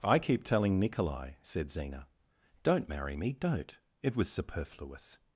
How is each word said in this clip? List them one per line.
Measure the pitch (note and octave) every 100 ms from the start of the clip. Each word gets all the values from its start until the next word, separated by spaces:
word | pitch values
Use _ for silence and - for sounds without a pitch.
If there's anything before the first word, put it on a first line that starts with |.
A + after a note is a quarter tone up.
I | G2 D3
keep | - B2
telling | - A2 G2+ F#2+
Nikolai," | G#2 - E2+ C#2+ C2 -
said | - E2+ D2
Zina,"' | D#2+ C#2+ C2+ C2+ _ _ _ _ _
don't | D#3 F3+ -
marry | C#2+ C#2+
me, | C#2+ A2
don't. | C3+ F3 D#3 - - _ _
It | C3+
was | A#2+ F#2
superfluous. | - - - C#2+ - C#2+ C2+ - - _